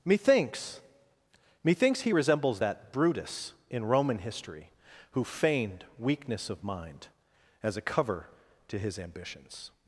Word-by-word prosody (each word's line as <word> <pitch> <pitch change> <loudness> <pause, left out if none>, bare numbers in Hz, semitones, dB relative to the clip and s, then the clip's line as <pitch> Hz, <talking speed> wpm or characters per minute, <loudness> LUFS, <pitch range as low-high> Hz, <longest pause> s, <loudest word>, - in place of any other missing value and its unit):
Methinks 205 +9 +4 0.8
methinks 255 +10 +5
he 230 -5 +1
resembles 150 - +4
that 105 +3 -3
Brutus 160 +6 0 0.2
in 120 -3 -4
Roman 130 0 +3
history - - -10 0.4
who 130 - 0
feigned 115 - 0
weakness 135 -2 -2
of - - -8
mind 85 -8 -9 0.5
as - - -2
a - - -5
cover - - -1 0.4
to 105 - -5
his 105 -1 -4
ambitions. 90 0 -12
130 Hz, 120 wpm, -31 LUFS, 100-160 Hz, 0.8 s, methinks